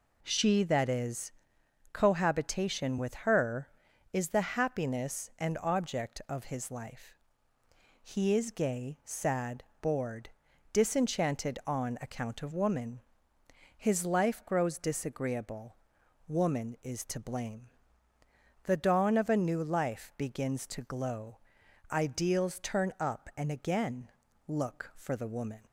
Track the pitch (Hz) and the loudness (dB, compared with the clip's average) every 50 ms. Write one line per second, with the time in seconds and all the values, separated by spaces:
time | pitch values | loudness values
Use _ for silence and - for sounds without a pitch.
0 | _ _ _ _ _ - - - - 214 208 202 196 165 165 139 135 127 127 123 | _ _ _ _ _ -2 0 2 4 4 4 4 4 4 4 2 4 2 0 0
1 | 120 120 117 - - - - - _ _ _ _ _ _ _ _ _ - - - | 0 -4 -6 -8 -10 -12 -14 -20 _ _ _ _ _ _ _ _ _ -14 0 4
2 | 220 202 190 165 185 170 156 160 151 - - 185 190 196 - - 143 131 131 120 | 6 6 6 6 2 2 2 2 -2 -2 -2 -2 -2 -2 -2 -2 -2 0 0 0
3 | 127 123 - - - 226 226 185 123 117 117 127 139 - - _ _ _ _ _ | -2 -4 -6 -2 2 4 4 4 4 2 -2 -4 -6 -10 -18 _ _ _ _ _
4 | _ _ - 190 180 165 - 208 196 - - 240 254 254 - 196 160 135 127 123 | _ _ -2 -2 0 2 2 0 0 2 0 0 0 0 0 -2 -2 0 0 -2
5 | 123 139 - - - - - - 165 160 160 - - 165 175 190 175 - - 123 | -2 -2 -4 -8 -10 -10 -6 -4 -2 -2 -2 0 0 0 0 0 0 -2 -4 -4
6 | 113 - _ - - - 139 135 - - 143 123 - - 127 120 113 - 127 - | -4 -4 _ -16 -8 -6 -6 -6 -6 -6 -8 -6 -6 -8 -8 -8 -10 -10 -14 -18
7 | - - - _ _ _ _ _ _ _ _ _ _ _ _ _ _ _ _ _ | -20 -20 -20 _ _ _ _ _ _ _ _ _ _ _ _ _ _ _ _ _
8 | - - - 196 196 196 202 226 233 233 - - 160 135 123 123 127 131 151 _ | -20 -6 -2 0 2 4 2 2 0 -2 -2 -2 0 0 0 -4 -6 -8 -10 _
9 | _ - - - - 156 135 127 123 120 123 123 - _ _ _ - 156 156 139 | _ -12 -8 -2 0 0 0 0 -2 -6 -8 -10 -14 _ _ _ -2 0 0 0
10 | 127 117 113 117 110 - - _ _ _ _ _ _ - - 208 220 - - 277 | -2 -4 -6 -10 -14 -16 -20 _ _ _ _ _ _ -2 2 2 2 4 4 0
11 | 254 226 - - 170 147 143 - - 147 127 - - - 147 135 127 120 120 - | 0 2 2 0 2 2 0 0 -2 -4 -6 -4 -4 -2 -2 0 0 -2 -4 -6
12 | - - - - 127 113 113 - 151 143 160 175 196 214 196 131 120 117 120 120 | -8 -12 -8 -6 -6 -6 -6 -6 -8 -6 -2 0 0 2 0 0 -4 -6 -10 -12
13 | _ _ _ _ _ _ _ _ _ - - _ - - _ _ - 220 196 170 | _ _ _ _ _ _ _ _ _ -20 -20 _ -20 -20 _ _ 2 2 2 2
14 | 175 175 175 180 196 226 226 - - - 190 180 175 175 160 - - 156 151 - | 2 2 4 4 4 2 0 -2 -4 0 2 4 4 2 0 0 -2 -2 -2 -2
15 | - 156 127 - 135 127 123 120 113 - 113 110 113 120 - _ _ _ _ _ | -4 -6 -4 -2 -2 0 0 -2 -4 -6 -10 -10 -10 -14 -18 _ _ _ _ _
16 | _ _ _ _ _ - 151 165 180 170 143 120 113 117 120 _ - 131 123 113 | _ _ _ _ _ -2 2 2 4 4 2 0 -2 -4 -8 _ -8 -8 -6 -6
17 | - - - 127 117 - 123 123 120 113 107 113 123 120 _ _ _ _ _ _ | -8 -8 -10 -10 -6 -4 -4 -4 -4 -4 -8 -12 -16 -20 _ _ _ _ _ _
18 | _ _ _ _ _ _ _ _ _ _ _ _ _ - 185 160 - 190 180 185 | _ _ _ _ _ _ _ _ _ _ _ _ _ 0 0 4 4 4 6 6
19 | 196 208 220 220 214 220 220 208 185 165 165 165 160 151 170 170 151 127 110 - | 6 6 4 4 4 4 4 4 4 2 2 0 0 0 2 2 2 0 -2 -4
20 | - - _ - 143 131 117 - 135 131 135 131 - - - - 123 _ 135 127 | -12 -18 _ -4 -4 -4 -2 -2 0 0 0 -2 -4 -6 -8 -10 -8 _ -4 -2
21 | 131 127 120 110 110 113 120 _ _ _ _ _ _ - - _ - - - 156 | -2 -2 -2 -4 -8 -12 -16 _ _ _ _ _ _ -20 -20 _ -10 -2 0 0
22 | 156 147 123 - 170 180 185 185 185 180 - - - - - 196 190 190 - - | 0 0 0 0 2 2 4 4 2 0 -2 -6 -8 -2 0 2 2 0 0 0
23 | 160 139 113 - _ - _ - 147 147 151 131 - 165 175 220 233 143 123 123 | -2 -2 -2 -4 _ -14 _ -4 -2 -2 -2 -2 -2 0 0 0 0 -2 -4 -6
24 | 123 110 _ _ _ _ _ _ _ - 151 151 139 117 - _ - - _ - | -10 -14 _ _ _ _ _ _ _ -4 -2 0 0 -2 -4 _ -16 -16 _ -12
25 | - - 135 110 120 110 110 120 117 107 107 107 - _ | -4 -4 -4 -2 -4 -6 -4 -4 -4 -4 -6 -10 -16 _